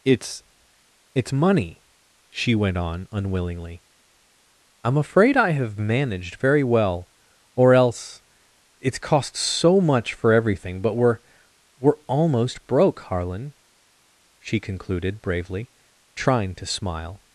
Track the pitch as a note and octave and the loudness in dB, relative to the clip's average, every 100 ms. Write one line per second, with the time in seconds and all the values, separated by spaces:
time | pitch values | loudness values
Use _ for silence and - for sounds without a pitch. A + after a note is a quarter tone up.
0 | C#3 B2 - - _ _ _ _ _ _ | 2 0 -2 -16 _ _ _ _ _ _
1 | _ C3+ - C3+ F3 F#3+ E2+ E2+ _ _ | _ -6 -4 0 2 2 -2 -12 _ _
2 | _ _ _ - - A2 G2+ F2+ F2 E2+ | _ _ _ -6 0 2 2 -2 -4 -6
3 | F#2+ G#2 G2 F#2 F2 F2 E2+ E2+ _ _ | -8 -6 -4 -4 -4 -8 -12 -16 _ _
4 | _ _ _ _ _ _ _ _ A#2+ C#3+ | _ _ _ _ _ _ _ _ -2 -2
5 | D3 F#3 A#3+ C4+ G3+ D3 A#2 G#2 G#2+ A#2+ | 2 4 4 4 0 -2 -4 -4 -2 0
6 | C#3 F#2 F2+ - C3 D3 C3 A#2 G2+ F2 | -2 -6 -10 -4 2 2 2 2 2 -2
7 | F2 _ _ _ _ - B2+ B2+ B2 - | -10 _ _ _ _ 2 6 6 4 0
8 | - - _ _ _ _ _ _ C3+ - | -16 -20 _ _ _ _ _ _ -6 -6
9 | - D3 - - - - E3 G3 E3 B2+ | 0 0 0 -6 -6 0 4 4 4 2
10 | - - A#2 A2+ A2+ F#2+ F#2 F#2 A2 A2+ | -2 -2 4 4 2 -4 -6 -4 -2 2
11 | A#2+ A2+ _ _ _ _ _ _ C3 - | 2 2 _ _ _ _ _ _ 0 0
12 | - C3+ E3 B2 B2 - - C3 F#3 - | -2 0 2 2 0 -6 -2 2 2 0
13 | - F#2 F2+ F2+ C#3+ _ _ _ _ _ | -6 -6 -6 -8 -12 _ _ _ _ _
14 | _ _ _ _ - A2 - F#2 - F2+ | _ _ _ _ -6 -6 -6 -10 -6 -4
15 | F#2 G#2 G2+ F2 F2 F#2 A#2+ _ _ _ | -4 -6 -6 -6 -6 -10 -12 _ _ _
16 | _ - - B2+ F#2+ F2+ - - G2 E2 | _ -4 -2 0 -2 -8 -10 -8 -6 -8
17 | E2 G2 _ | -10 -16 _